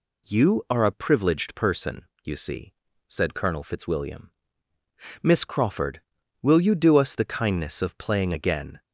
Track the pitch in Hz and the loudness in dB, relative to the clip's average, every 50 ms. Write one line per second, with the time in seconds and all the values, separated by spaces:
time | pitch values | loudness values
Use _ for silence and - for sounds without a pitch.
0 | _ _ _ _ _ - 104 107 131 180 220 220 - _ 123 120 110 104 - _ | _ _ _ _ _ -4 2 2 4 4 2 0 -2 _ 0 2 2 2 0 _
1 | - - 156 113 98 90 82 76 - - - - 113 101 87 - - 76 - - | 2 2 2 4 4 0 0 0 -4 -10 -6 -2 0 0 0 0 -4 -6 -8 -8
2 | _ _ _ _ _ - 73 - - - 65 - - - _ _ _ _ _ _ | _ _ _ _ _ -8 -8 -6 -6 -6 -8 -8 -10 -18 _ _ _ _ _ _
3 | _ _ - - 92 80 - - - 92 82 76 71 - 87 - - - 82 73 | _ _ -4 -2 -2 -2 -2 -2 -2 -2 -2 -2 -6 -8 -10 -8 -4 -4 -4 -4
4 | 71 71 71 - - - _ _ _ _ _ _ _ _ _ _ _ _ _ _ | -4 -6 -10 -14 -18 -20 _ _ _ _ _ _ _ _ _ _ _ _ _ _
5 | - - - - - 151 170 - - - - 147 123 104 - - 73 69 67 - | -20 -20 -18 -2 2 2 2 2 2 -4 -2 -2 -2 -2 -2 -4 -4 -4 -6 -10
6 | _ _ _ _ _ _ _ _ - 135 156 170 175 208 214 156 147 165 151 143 | _ _ _ _ _ _ _ _ 2 4 4 6 4 2 2 4 4 6 6 6
7 | 139 - - - 110 - - - 113 107 95 87 78 76 - - 95 90 _ _ | 4 2 -2 -4 -4 -4 -4 -2 0 0 0 0 -2 -4 -4 -4 -4 -4 _ _
8 | - - 107 101 95 90 87 78 - 92 82 73 73 71 - - _ _ | -4 -2 -2 0 0 -2 -2 -2 -2 -2 -2 -2 -6 -12 -16 -20 _ _